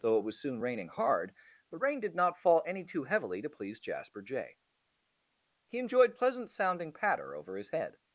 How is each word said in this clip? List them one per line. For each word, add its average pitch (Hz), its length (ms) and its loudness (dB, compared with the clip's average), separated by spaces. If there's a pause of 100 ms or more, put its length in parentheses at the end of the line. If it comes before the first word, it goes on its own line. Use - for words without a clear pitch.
Though 110 160 4
it 104 60 2
was 107 160 -4
soon 127 220 -4
raining 110 300 -4
hard, 95 460 0 (360)
the 165 60 -10
rain 269 240 -2
did 196 140 -4
not 180 220 2
fall 170 280 6
any 180 200 -4
too 156 200 -4
heavily 127 380 -2
to - 60 -4
please 104 300 -8
Jasper 90 440 -8
Jay. 104 340 -6 (1080)
He 233 120 -6
enjoyed 247 380 4
pleasant 247 360 0
sounding 175 420 0
patter 139 420 0
over 80 220 -8
his 101 140 -6
head. - 280 -4 (160)